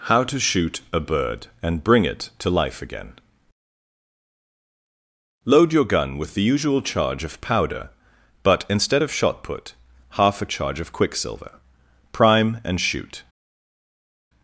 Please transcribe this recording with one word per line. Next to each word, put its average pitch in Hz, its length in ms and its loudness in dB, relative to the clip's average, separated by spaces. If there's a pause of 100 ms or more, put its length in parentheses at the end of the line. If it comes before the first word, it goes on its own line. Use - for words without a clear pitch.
How 120 180 2
to 131 160 -6
Shoot - 420 -2 (100)
a 85 80 -2
Bird 69 480 -4 (140)
and 85 220 -2
Bring 113 220 6
It - 340 -6
to 98 100 -2
Life 80 320 0
Again., 52 320 -14 (2250)
Load 156 280 6
your 151 120 4
gun 73 340 0
with 76 160 -6
the 98 80 0
usual 139 400 2
charge 67 400 -2
of - 180 -10
powder, - 480 -2 (540)
but 92 260 4
instead 120 340 2
of 147 120 -2
shot - 280 0
put - 320 -12 (380)
half 101 300 2
a - 40 -4
charge 71 360 -6
of 82 100 -10
quicksilver; - 680 -4 (520)
prime 110 540 4
and 90 140 -2
shoot. - 440 -6 (1200)